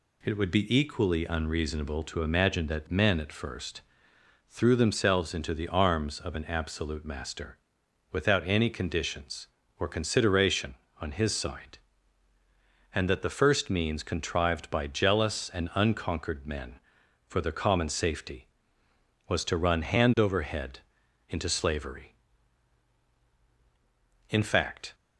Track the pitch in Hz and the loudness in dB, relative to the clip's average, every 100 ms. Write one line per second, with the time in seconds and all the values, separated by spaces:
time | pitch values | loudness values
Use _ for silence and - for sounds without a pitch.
0 | _ _ - 104 98 107 104 123 147 - | _ _ -4 0 2 2 4 2 2 0
1 | 98 85 82 82 78 82 78 78 73 76 | 2 2 0 -2 0 0 0 -2 -4 -4
2 | 78 85 78 85 95 90 76 78 - 90 | -4 -4 0 2 2 2 -2 -4 -2 2
3 | 107 82 73 - 73 62 - - _ _ | 4 2 -4 -10 -10 -10 -12 -14 _ _
4 | _ _ _ _ _ - 117 123 117 - | _ _ _ _ _ 2 4 6 4 4
5 | 101 92 82 87 78 78 82 87 95 80 | 2 2 0 -4 -4 -4 0 4 4 4
6 | 76 - - 78 78 82 78 - 76 76 | -2 -6 -8 -6 -4 -4 -4 -8 -6 -6
7 | 76 69 62 - 76 - _ _ _ _ | -8 -10 -10 -10 -12 -14 _ _ _ _
8 | _ 92 - 95 82 104 117 - 90 85 | _ -2 2 2 2 2 2 -2 -2 -2
9 | 76 71 71 - - _ _ _ 82 90 | -4 -8 -14 -16 -16 _ _ _ -6 -4
10 | 78 131 113 95 98 - 73 - _ _ | 0 2 4 4 4 2 -6 -14 _ _
11 | 78 73 110 - 78 69 - - _ _ | -8 -2 -2 -2 -6 -8 -16 -20 _ _
12 | _ _ _ _ _ _ _ _ _ 101 | _ _ _ _ _ _ _ _ _ 0
13 | 92 92 85 - 139 139 - 92 80 78 | 2 0 -2 2 4 4 0 -2 -2 -4
14 | - 85 - 87 85 80 - 80 73 - | -4 -6 -2 0 2 0 -2 -4 -4 0
15 | 98 107 110 - - 90 82 98 107 110 | 2 4 0 -2 -8 -6 -4 2 2 2
16 | - 80 - 76 69 71 62 - _ _ | -2 -4 -4 -8 -8 -8 -10 -16 _ _
17 | _ _ _ 92 80 - 110 92 78 - | _ _ _ -4 -2 0 2 2 0 0
18 | 87 76 - 67 _ _ _ _ _ _ | -2 -2 -10 -16 _ _ _ _ _ _
19 | _ _ _ 85 - 87 87 82 80 117 | _ _ _ -4 0 2 2 2 2 4
20 | 123 117 104 92 76 76 67 - _ _ | 4 4 2 0 -2 -6 -8 -12 _ _
21 | _ _ _ 82 87 - 87 76 69 - | _ _ _ -6 -4 0 0 -2 -6 -14
22 | - _ _ _ _ _ _ _ _ _ | -18 _ _ _ _ _ _ _ _ _
23 | _ _ _ _ _ _ _ _ _ _ | _ _ _ _ _ _ _ _ _ _
24 | _ _ _ 107 104 95 76 - - - | _ _ _ 0 4 2 0 -8 -18 -20
25 | _ | _